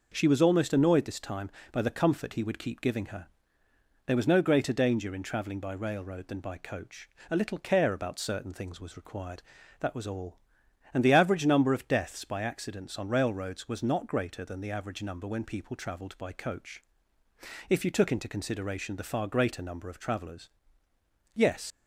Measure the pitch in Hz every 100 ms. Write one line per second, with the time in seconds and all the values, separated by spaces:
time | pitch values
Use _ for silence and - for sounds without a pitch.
0 | _ - 156 135 165 180 - 143 160 165
1 | 135 - - 98 98 - - 120 113 -
2 | 170 - - - 107 - 117 117 127 113
3 | 98 101 92 _ _ _ _ _ _ _
4 | - 123 110 180 160 143 123 120 127 117
5 | 101 95 95 113 101 98 98 95 107 104
6 | 92 92 92 98 95 90 - 92 - -
7 | - _ - 165 214 180 - 190 139 92
8 | 90 - - 98 98 - 92 - 92 -
9 | - 104 90 87 _ - - _ 151 131
10 | 104 95 90 _ _ _ _ _ _ 131
11 | 123 143 180 185 147 143 131 131 - 123
12 | 85 - - 101 113 - - 98 90 -
13 | 98 123 127 95 95 92 - 117 117 165
14 | - 123 87 - 90 95 104 104 98 92
15 | 101 90 101 113 110 104 - 123 - 87
16 | 95 - 92 92 127 90 - - _ _
17 | _ _ _ _ - - - 185 185 -
18 | 196 113 - 107 - 104 98 95 - 98
19 | - 117 104 123 123 - 90 87 90 87
20 | - 107 87 85 - _ _ _ _ _
21 | _ _ _ - 202 - - _